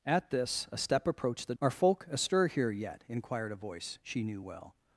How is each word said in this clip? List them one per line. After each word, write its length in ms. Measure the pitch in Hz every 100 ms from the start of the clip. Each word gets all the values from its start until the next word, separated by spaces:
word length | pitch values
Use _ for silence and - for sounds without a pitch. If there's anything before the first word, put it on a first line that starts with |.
At 260 | 139 175 -
this 360 | 131 123 - -
a 60 | -
step 300 | - 135 175
approached 400 | - 127 120 -
the. 60 | 123
"Are 80 | 135
folk 380 | - 180 196 -
astir 380 | 135 - 190 180
here 240 | - 120
yet?" 340 | 101 104 - -
inquired 440 | 120 - 120 110
a 60 | 101
voice 420 | 104 85 - -
she 200 | - 127
knew 180 | 110 101
well. 340 | 95 80 - _ _